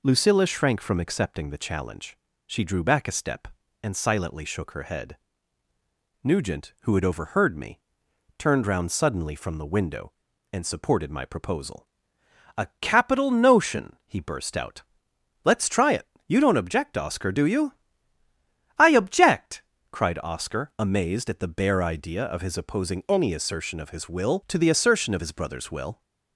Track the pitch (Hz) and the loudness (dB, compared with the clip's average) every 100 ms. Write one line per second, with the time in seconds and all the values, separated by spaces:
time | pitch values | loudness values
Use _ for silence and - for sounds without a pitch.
0 | 135 131 208 202 185 - 143 107 - 90 | 4 4 6 4 2 2 0 0 0 -2
1 | 85 - 101 - 73 71 - 76 60 50 | -2 -2 -4 -4 -8 -8 -6 -6 -8 -12
2 | - _ _ _ - - 90 92 82 143 | -16 _ _ _ -8 -4 -2 0 2 2
3 | - - - - - - _ _ 107 95 | 0 -6 -8 -10 -14 -20 _ _ -8 -4
4 | - 107 85 78 76 - - 73 69 76 | 0 0 -2 -8 -10 -10 -10 -12 -8 -8
5 | 65 - _ _ _ _ _ _ _ _ | -10 -18 _ _ _ _ _ _ _ _
6 | _ _ 123 190 107 73 - _ - 95 | _ _ 0 2 0 -6 -10 _ 0 2
7 | 92 85 78 196 185 78 53 - _ _ | 2 -2 -2 0 0 -2 -12 -14 _ _
8 | _ _ _ _ 147 139 104 92 87 - | _ _ _ _ 2 2 2 0 -2 0
9 | 156 98 78 76 - 80 73 101 87 71 | 0 0 -4 -6 -8 -6 -2 0 0 -6
10 | 50 _ _ _ _ 95 82 85 - 113 | -12 _ _ _ _ -8 -6 -6 0 0
11 | 73 73 65 78 - 80 67 - _ _ | 0 -8 -8 -10 -6 -6 -6 -16 _ _
12 | _ _ _ _ _ - 107 _ - 226 | _ _ _ _ _ -8 -8 _ 2 2
13 | - 262 277 240 254 233 - - 50 _ | 2 0 2 4 6 6 4 -6 -8 _
14 | _ 98 76 71 - - 60 - _ _ | _ -8 -6 -8 -6 -6 -6 -12 _ _
15 | _ _ _ _ - 226 - - 285 - | _ _ _ _ 2 2 0 2 2 2
16 | - _ _ 240 294 151 90 240 285 - | -4 _ _ 4 6 4 2 -2 -2 -6
17 | 73 - 95 104 147 262 294 _ _ _ | -6 -4 -2 2 2 2 -2 _ _ _
18 | _ _ _ _ _ _ _ - 311 262 | _ _ _ _ _ _ _ 4 8 8
19 | 190 - 349 131 _ - _ _ _ - | 4 6 8 6 _ -18 _ _ _ 0
20 | 95 85 82 82 - 110 147 - 101 98 | 0 0 -6 -8 -4 -6 -6 -4 0 0
21 | 85 101 - 90 90 80 98 95 85 82 | 0 -2 -4 -6 -6 -2 0 2 0 -4
22 | 80 90 131 87 92 85 - 107 92 92 | -6 -6 -6 -6 -6 -8 -6 -6 -4 -6
23 | - 196 127 78 - 82 - 82 76 80 | 0 0 0 -2 -4 -6 -8 -10 -10 -12
24 | - 90 101 185 - 160 165 156 - 220 | -8 -4 -2 -2 -4 0 2 4 2 2
25 | - 92 80 - 73 65 - 76 69 - | 0 -4 -4 -8 -8 -8 -8 -8 -8 -12
26 | _ _ _ | _ _ _